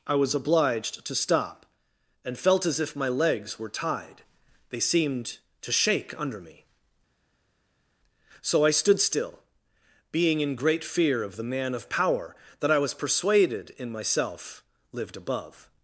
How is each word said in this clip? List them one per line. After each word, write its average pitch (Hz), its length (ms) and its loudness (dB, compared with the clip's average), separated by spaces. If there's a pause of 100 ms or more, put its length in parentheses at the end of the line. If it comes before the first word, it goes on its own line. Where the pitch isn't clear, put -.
I 147 80 2
was 139 180 4
obliged 139 720 0
to 135 100 -8
stop 117 500 0 (600)
and 127 120 -4
felt 185 280 4
as 151 140 0
if 151 160 -4
my 139 140 -2
legs 127 500 0
were 110 100 -8
tied, 139 540 -6 (460)
they 120 100 -6
seemed 139 600 0 (220)
to - 100 -8
shake - 480 -2
under 131 200 -4
me: 82 260 -18 (1800)
so 151 240 4
I 156 60 6
stood 196 280 4
still, 104 400 -2 (720)
being 160 280 2
in 143 160 0
great 156 280 0
fear 139 400 2
of 95 120 -8
the 113 80 -6
Man 131 300 -4
of 117 160 -8
Power 135 460 -2 (240)
that 147 120 2
I 151 60 6
was 143 160 0
persuaded 156 840 2
in 123 140 -8
myself, 110 720 -4 (280)
lived 110 240 -6
above. 92 540 -8 (140)